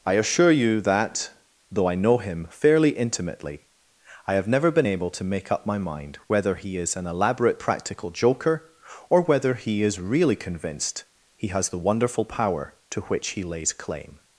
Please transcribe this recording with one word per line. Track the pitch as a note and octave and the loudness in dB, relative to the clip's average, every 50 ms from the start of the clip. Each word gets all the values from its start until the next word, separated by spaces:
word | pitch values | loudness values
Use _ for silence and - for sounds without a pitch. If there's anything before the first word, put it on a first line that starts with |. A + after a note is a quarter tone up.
| _ | _
"I | F#2 F#2+ | 2 2
assure | G#2+ A2 - - - F3 F3 | 2 2 2 4 4 6 6
you | D#3+ C#3+ A#2+ A2+ A2 G#2+ | 6 6 4 2 2 2
that, | G2 G#2 F#2+ G2+ A2+ - - - - - - _ _ _ _ _ _ _ | 2 2 2 2 2 0 -4 -8 -8 -8 -12 _ _ _ _ _ _ _
though | F#2+ G#2 F#2 | -2 0 2
I | F2+ F2+ | 2 2
know | F#2 F#2+ A2+ A#2+ | 2 4 4 4
him | A#2+ G2 G2+ E2+ E2+ E2+ - | 2 0 -6 -8 -8 -10 -12
fairly | - - - D3+ D#3 D#3+ D#3 D3 | -8 2 4 4 4 6 4 2
intimately, | - - A#2+ A#2+ - - F2+ E2+ - - - D2 D2 D2 _ _ _ _ _ _ _ _ _ - - - _ | 2 0 -4 -4 -4 -6 -8 -8 -8 -8 -10 -10 -10 -10 _ _ _ _ _ _ _ _ _ -20 -20 -10 _
I | - G2 | 0 0
have | G2 F#2 | 0 2
never | G#2+ B2 C3+ D#3 E3+ | 2 0 2 2 2
been | D#3 E3 C#3 | 2 2 2
able | G#2 G2 F2+ F2+ F2 | 2 0 0 -2 -4
to | - - G2 | -4 -6 -4
make | F#2 G2 F#2+ - - | -4 -4 -4 -2 -2
up | G#2+ - - | -4 -2 -2
my | G#2+ G#2 | -4 -4
mind | G2+ F#2+ E2+ D2+ D2 D2 D2 - - _ | -4 -4 -6 -6 -8 -10 -12 -14 -18 _
whether | _ G#2+ G#2 F#2+ G2+ F#2 | _ 0 2 2 0 -2
he | - - G2 F#2 | -2 -6 -6 -6
is | F2+ F2 E2+ - | -4 -4 -4 -4
an | F#2+ F2+ | -6 -6
elaborate | F2 E2+ F2 G2 A2+ B2 A#2+ B2 A2 - - | -6 -2 0 0 0 2 2 2 2 2 2
practical | - - G2+ - - - - - - F2 | -2 -2 -2 -2 -4 -12 -12 -10 -10 -10
joker, | E2+ - A2+ A#2+ C3 C3 - D#3+ D#3+ D3+ - - _ _ - - - - - _ | -4 2 4 4 4 4 0 -2 -2 -2 -6 -16 _ _ -20 -20 -20 -20 -2 _
or | F3 F3+ | 4 4
whether | E3+ D#3+ D3 C3 B2+ C3 B2 | 6 4 2 4 4 0 0
he | A2 - A2 G#2+ G#2 G#2 | 0 -2 -2 0 2 2
is | G#2 G2 F#2+ | 0 0 -2
really | F2+ F#2+ B2 E3 F3+ C#3+ G#2 | -4 -2 0 2 4 2 2
convinced | - - F#2 F2 D#2+ - E2 D2 D2 - - - - - _ _ _ _ _ _ | 0 -4 -8 -8 -6 -6 -8 -6 -6 -6 -6 -8 -10 -16 _ _ _ _ _ _
he | _ - | _ -6
has | G2+ F2+ F#2+ F#2+ - | -2 -2 -2 -2 -2
the | - | -4
wonderful | F2+ E2+ G2 G#2+ A2+ A#2+ A#2+ - - G#2+ | 0 0 0 2 2 0 0 0 -2 -4
power | - - - A2+ G2+ F2 D2+ C#2 - _ _ _ _ | -4 -2 0 0 0 0 -2 -4 -8 _ _ _ _
to | - G#2 | -10 -10
which | - - G2 - - - | -4 -2 -4 -2 -2 -6
he | - G2+ F#2 | -8 -6 -8
lays | F2 E2+ E2 D#2+ - - | -6 -8 -6 -6 -6 -6
claim." | - - - E2+ C#2+ C#2 - C#2+ D#2 _ _ _ | -6 -8 -8 -8 -8 -10 -16 -20 -20 _ _ _